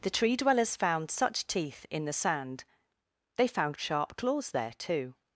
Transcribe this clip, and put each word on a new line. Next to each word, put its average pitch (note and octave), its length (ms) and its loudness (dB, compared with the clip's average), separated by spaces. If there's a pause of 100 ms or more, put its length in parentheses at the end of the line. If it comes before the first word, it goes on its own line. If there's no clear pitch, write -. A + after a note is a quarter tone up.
The F#3+ 80 -4
Tree A#3 260 4
dwellers B3 400 4
found E3 360 0
such - 340 0
teeth - 460 -4
in D#3 140 -4
the D3 80 -2
sand. C3+ 520 -4 (720)
They - 120 4
found D3 320 -2
sharp - 380 -2
claws C4 320 -2
there, A2+ 240 -2
too. C3 400 -4 (220)